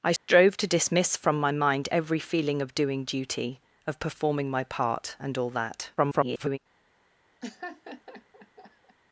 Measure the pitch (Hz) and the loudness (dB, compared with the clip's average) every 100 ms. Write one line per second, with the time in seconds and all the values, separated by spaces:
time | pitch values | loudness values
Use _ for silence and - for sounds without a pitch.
0 | - 170 - 180 190 190 190 170 - 175 | 2 0 6 8 8 4 0 2 2 2
1 | 180 - 165 151 143 147 143 139 139 170 | 0 0 0 2 0 2 2 0 0 -2
2 | 156 160 - 170 147 143 131 - 143 135 | 0 -4 0 -2 0 -2 -2 0 0 0
3 | 131 135 131 - 120 131 _ _ - - | -4 -6 -4 -4 -6 -8 _ _ -8 -6
4 | 160 - 151 147 139 131 131 - 120 131 | -8 -2 0 0 0 -2 -4 -2 0 -2
5 | - - 139 131 123 123 113 - - - | -6 -8 -6 -2 -2 -2 -4 -8 -6 0
6 | 143 143 131 120 143 135 _ _ _ _ | 2 2 0 -2 -4 -6 _ _ _ _
7 | _ _ _ _ 233 - 349 - - 254 | _ _ _ _ -18 -12 -14 -14 -18 -18
8 | - 480 _ - - - - _ _ _ | -18 -20 _ -20 -20 -20 -20 _ _ _
9 | _ | _